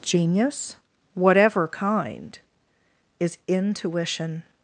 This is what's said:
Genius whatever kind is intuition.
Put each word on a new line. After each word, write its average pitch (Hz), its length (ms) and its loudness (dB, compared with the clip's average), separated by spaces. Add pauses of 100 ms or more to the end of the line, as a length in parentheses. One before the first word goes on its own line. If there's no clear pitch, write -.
Genius 185 760 0 (360)
whatever 190 540 4
kind 160 720 -6 (800)
is 170 180 -2 (100)
intuition. 170 960 -2 (200)